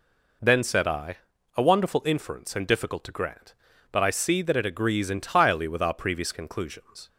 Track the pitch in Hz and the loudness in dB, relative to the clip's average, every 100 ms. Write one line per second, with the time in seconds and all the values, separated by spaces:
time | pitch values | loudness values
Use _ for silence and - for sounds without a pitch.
0 | _ _ _ _ 110 127 123 98 85 76 | _ _ _ _ 4 4 4 0 0 -2
1 | 76 - _ _ _ - 139 196 190 151 | -6 -14 _ _ _ 2 4 4 2 -2
2 | 151 151 - 65 - 101 95 117 - 90 | -2 -4 -4 -12 -8 -6 0 0 0 -8
3 | - - 80 - - _ _ _ _ 101 | -8 -6 -6 -8 -20 _ _ _ _ 2
4 | 98 - - 180 170 135 104 87 113 104 | 2 2 0 0 2 0 -2 0 0 0
5 | 95 98 - 180 151 82 80 82 85 - | 0 -4 0 4 4 2 -2 -2 -2 -2
6 | 95 85 85 - 80 - 85 - _ - | -4 -2 -6 -8 -10 -8 -8 -10 _ -20
7 | - | -20